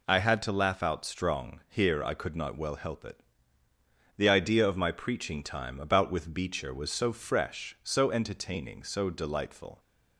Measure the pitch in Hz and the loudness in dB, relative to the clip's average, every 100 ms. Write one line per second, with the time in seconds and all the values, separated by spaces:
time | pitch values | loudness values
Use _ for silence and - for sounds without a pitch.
0 | - 92 107 110 110 98 95 92 82 76 | 4 4 6 2 2 2 2 2 -2 -2
1 | - - 87 71 60 - _ - 95 76 | -6 -2 0 0 -4 -16 _ 2 2 2
2 | 69 82 90 80 71 64 76 73 80 76 | -2 -4 -6 -4 -6 -4 -6 -4 -8 -8
3 | - - _ _ _ _ _ _ _ _ | -12 -18 _ _ _ _ _ _ _ _
4 | _ - 101 98 90 110 104 90 87 85 | _ 2 6 6 6 4 4 4 0 0
5 | - 123 - 76 - 73 62 67 78 95 | -4 -4 -4 -6 -6 -8 -8 -8 4 4
6 | 98 90 80 80 90 - 67 65 73 - | 4 -2 -4 -4 -4 -4 -8 -6 -6 -2
7 | 120 110 - 123 73 - - - - - | -2 -2 0 0 0 -6 -14 -12 -4 2
8 | 135 117 110 98 - 92 60 50 - - | 2 2 0 -4 -4 -6 -6 -12 -8 -2
9 | 95 82 78 73 69 - - - _ _ | -2 -2 -2 -2 -4 -10 -16 -16 _ _
10 | _ | _